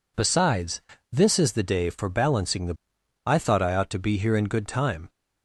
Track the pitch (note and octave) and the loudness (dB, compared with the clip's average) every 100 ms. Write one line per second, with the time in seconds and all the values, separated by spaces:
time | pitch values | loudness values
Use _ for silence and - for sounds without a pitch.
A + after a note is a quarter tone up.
0 | _ - G#2+ D#3+ F3+ G2+ E2 - _ - | _ -4 0 2 2 0 -4 -10 _ -20
1 | _ A#2+ G3 - D3 A#2 F#2+ F#2 F2 - | _ 2 4 4 2 0 0 0 0 -2
2 | G2+ F#2+ C#3 B2 F2 G2 F2 E2 _ _ | -4 0 0 0 -2 -4 -4 -6 _ _
3 | _ _ - D#3+ - G2+ F2+ F#2 F#2+ G2+ | _ _ -2 0 2 2 2 0 -2 -2
4 | G#2 G2+ A2 A2 G#2 A2+ G#2 B2 C#3 E2+ | -2 0 0 0 0 -2 -4 -4 -4 -4
5 | F2 _ _ _ | -12 _ _ _